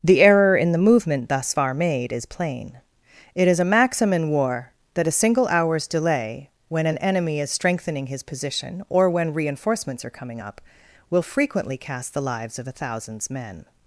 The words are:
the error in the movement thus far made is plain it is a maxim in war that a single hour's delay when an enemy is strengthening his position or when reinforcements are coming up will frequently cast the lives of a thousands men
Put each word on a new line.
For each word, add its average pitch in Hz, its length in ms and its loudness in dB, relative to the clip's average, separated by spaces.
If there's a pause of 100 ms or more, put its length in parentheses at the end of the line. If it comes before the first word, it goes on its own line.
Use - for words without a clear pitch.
the 160 180 6
error 202 360 8
in 170 140 2
the 165 80 2
movement 170 500 2
thus 135 240 -2
far 135 220 0
made 139 400 -2
is 117 120 -6
plain 123 520 -8 (580)
it 180 120 4
is 180 120 4
a 185 60 2
maxim 220 480 4
in 160 160 0
war 127 420 0 (240)
that 170 120 0
a 160 40 0
single 226 380 2
hour's 165 380 0
delay 139 640 -2 (200)
when 160 180 -2
an 160 120 -2
enemy 175 400 -2
is 143 120 -4
strengthening 165 560 -2
his 135 160 -10
position 143 680 -10
or 185 200 4
when 170 240 -2
reinforcements 147 720 -4
are 120 40 -10
coming 120 300 -12
up 101 240 -14 (480)
will 175 120 2
frequently 208 560 -2
cast 123 360 -10
the 143 80 -2
lives 117 380 -6
of 123 80 -10
a 131 40 -10
thousands 113 580 -8
men 113 360 -10 (200)